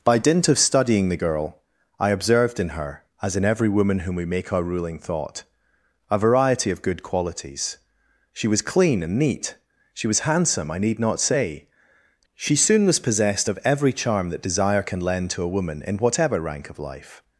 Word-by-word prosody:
By 120 0 +5
dint 160 +8 +3
of 145 - +5
studying 115 -8 +4
the 90 +1 -4
girl, 75 -3 -3 0.4
I 100 +1 +2
observed 115 +4 +2
in 90 -4 -2
her, 75 -3 -9 0.2
as 95 -1 -2
in 100 - -1
every 110 +1 +2
woman 100 -1 +1
whom 90 0 -6
we 85 -1 -4
make 90 +3 -5
our 90 - +1
ruling 85 -2 -5
thought, - - -7 0.7
a 105 - +2
variety 125 +1 +3
of 90 - -4
good 90 -3 -3
qualities; 85 -7 -5 0.5
she 115 - -4
was 105 0 +2
clean 155 - +2
and 85 +6 -3
neat; 140 -5 -1 0.4
she - - -4
was 110 +7 +1
handsome, 155 - +1
I 80 - -6
need 110 +3 -1
not 110 -6 -1
say; - - 0 0.7
she 150 - 0
soon 210 +9 +6
was 175 -5 +4
possessed 105 -5 +1
of 105 - -3
every 140 -2 +2
charm 105 -9 -1
that - - -8
desire 100 +2 +1
can 95 -2 -6
lend 90 0 -3
to 90 - -4
a 85 +2 -4
woman 80 -7 -4
in 95 - -4
whatever 120 - +1
rank 75 -3 -9
of - - -19
life. - - -13
100 Hz, 195 wpm, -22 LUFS, 90-120 Hz, 0.7 s, soon